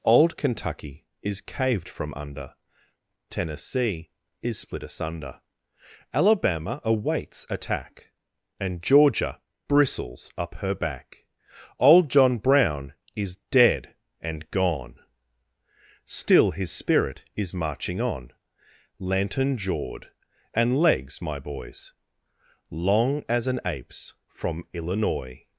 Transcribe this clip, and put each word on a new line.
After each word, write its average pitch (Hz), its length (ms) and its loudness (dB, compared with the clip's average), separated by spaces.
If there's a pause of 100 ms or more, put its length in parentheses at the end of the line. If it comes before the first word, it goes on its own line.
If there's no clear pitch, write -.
Old 143 320 6
Kentucky 78 680 -4 (160)
is 104 200 -4
caved 131 460 -2
from 76 280 -6
under, 71 400 -8 (760)
Tennessee 87 800 -2 (320)
is 117 160 -2
split - 240 -4
asunder, 76 600 -6 (720)
Alabama 120 720 2
awaits 113 680 0
attack, - 600 -6 (480)
And 92 220 -4
Georgia 135 580 4 (280)
bristles 135 680 0
up 87 180 -6
her 98 200 -2
back. - 520 -8 (520)
Old 151 300 6
John 127 300 4
Brown 80 540 2 (220)
is 98 220 -4 (140)
dead 107 440 2 (240)
and 80 300 -8
gone! 76 460 -2 (1080)
Still 143 460 4
his 90 220 -2
spirit 98 520 0 (120)
is 95 180 -2
marching 87 480 -4
on, 71 320 -4 (640)
Lantern 98 580 -2
jawed, 73 520 -4 (440)
and 120 300 2
legs, 73 400 0
my 76 200 -4
boys, 67 520 -10 (760)
Long 107 580 0
as 120 200 0
an 127 180 -2
ape's - 480 -6 (160)
from 82 420 -4
Illinois! 82 760 -2 (120)